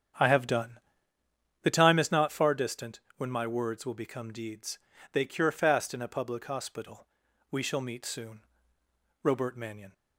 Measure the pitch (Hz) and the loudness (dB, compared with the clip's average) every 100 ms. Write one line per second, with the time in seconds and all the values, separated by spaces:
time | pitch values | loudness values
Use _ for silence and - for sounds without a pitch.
0 | _ - 127 139 123 120 117 117 _ _ | _ 2 4 6 4 -2 -2 -16 _ _
1 | _ _ _ _ _ _ - - 165 165 | _ _ _ _ _ _ 0 6 8 8
2 | 147 160 151 - 151 139 123 - 117 - | 2 2 0 2 2 2 -4 -6 -12 -16
3 | _ _ 131 127 117 120 117 113 127 113 | _ _ -6 -4 -2 -2 -2 -4 -8 -8
4 | 110 131 113 110 113 107 - - _ - | -10 -10 -12 -10 -10 -10 -12 -14 _ -20
5 | - 139 135 - 160 - 165 135 - 127 | -4 -2 -2 2 0 4 4 4 2 -8
6 | 120 - 127 120 - 139 - - 110 110 | -6 -6 -6 -6 -6 -8 -8 -12 -12 -18
7 | _ _ _ _ _ 135 131 143 127 120 | _ _ _ _ _ -4 -2 -2 -4 -8
8 | - - 113 110 _ _ _ _ _ _ | -8 -10 -10 -16 _ _ _ _ _ _
9 | _ _ 151 127 127 123 113 104 98 _ | _ _ 0 0 -2 -4 -12 -12 -18 _
10 | _ | _